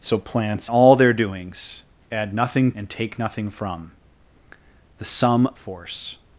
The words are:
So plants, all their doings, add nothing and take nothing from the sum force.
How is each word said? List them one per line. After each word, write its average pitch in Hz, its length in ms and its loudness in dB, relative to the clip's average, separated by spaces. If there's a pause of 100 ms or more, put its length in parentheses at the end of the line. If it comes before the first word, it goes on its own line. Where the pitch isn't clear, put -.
So - 160 -2
plants, 107 520 -4
all 123 280 8
their 123 180 6
doings, 95 680 -6 (280)
add 107 220 -4
nothing 127 420 2
and 101 140 -12
take 113 300 -6
nothing 110 300 -4
from 85 420 -10 (1080)
the - 60 -12
sum 120 460 2
force. - 640 -14 (220)